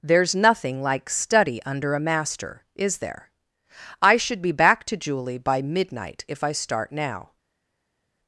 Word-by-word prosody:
There's 170 Hz, +2 st, +4 dB
nothing 185 Hz, -, +3 dB
like 135 Hz, -1 st, -3 dB
study 205 Hz, -, +2 dB
under 140 Hz, +1 st, -4 dB
a 145 Hz, -, -1 dB
master, 155 Hz, 0 st, -4 dB
is 200 Hz, -1 st, -2 dB
there? -, -, -11 dB, 0.7 s
I 200 Hz, +4 st, +8 dB
should 235 Hz, -3 st, -3 dB
be 180 Hz, -1 st, -1 dB
back 195 Hz, +7 st, +5 dB
to 220 Hz, -, -5 dB
Julie 130 Hz, -5 st, -6 dB
by 130 Hz, +1 st, -1 dB
midnight 140 Hz, -, -6 dB
if 150 Hz, -, -10 dB
I 150 Hz, 0 st, -1 dB
start 115 Hz, -6 st, -4 dB
now. 145 Hz, -3 st, -7 dB
150 Hz, 150 wpm, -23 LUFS, 135-185 Hz, 0.7 s, I